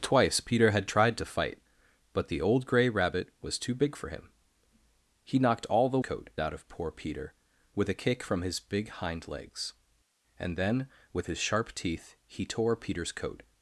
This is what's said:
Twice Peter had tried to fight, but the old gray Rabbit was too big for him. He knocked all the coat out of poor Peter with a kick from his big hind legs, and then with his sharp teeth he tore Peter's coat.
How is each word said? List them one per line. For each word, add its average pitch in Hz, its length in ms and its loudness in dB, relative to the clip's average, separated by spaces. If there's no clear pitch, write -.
Twice 117 380 4
Peter 113 320 4
had 101 160 2
tried 113 300 4
to - 80 -4
fight, - 340 -4
but 92 140 0
the 73 140 -2
old 120 240 2
gray 123 240 4
Rabbit 92 400 0
was - 160 -6
too - 180 -4
big 143 200 0
for - 140 -10
him. - 200 -12
He - 160 0
knocked 120 280 2
all 120 220 4
the 131 100 2
coat - 400 -4
out 78 140 0
of - 140 -16
poor 80 220 -6
Peter - 440 -8
with 101 140 2
a 92 40 0
kick - 300 -2
from 90 180 -2
his 90 180 -4
big 104 280 -4
hind 82 400 -6
legs, - 460 -10
and 87 160 -4
then 113 320 0
with - 140 -2
his 82 100 -4
sharp - 360 -2
teeth - 420 -6
he - 200 -6
tore 113 300 0
Peter's 85 360 -6
coat. - 320 -8